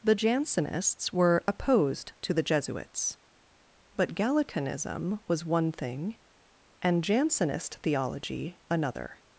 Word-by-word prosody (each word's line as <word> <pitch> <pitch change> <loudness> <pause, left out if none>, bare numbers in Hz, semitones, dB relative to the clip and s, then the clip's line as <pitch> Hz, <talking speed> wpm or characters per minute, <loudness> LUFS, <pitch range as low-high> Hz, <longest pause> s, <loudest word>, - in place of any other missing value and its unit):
The 220 0 +6
Jansenists 220 - +1
were 175 -1 +5
opposed 200 - +2
to 180 - -1
the 165 -2 +2
Jesuits, 150 -3 -1 0.8
but - - +1
Gallicanism 210 - -1
was 170 -1 0
one 165 -1 +1
thing 150 - -6 0.7
and 175 -2 +3
Jansenist 275 - +1
theology 150 +3 -3
another. 155 -6 -2
170 Hz, 100 wpm, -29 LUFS, 155-215 Hz, 0.8 s, The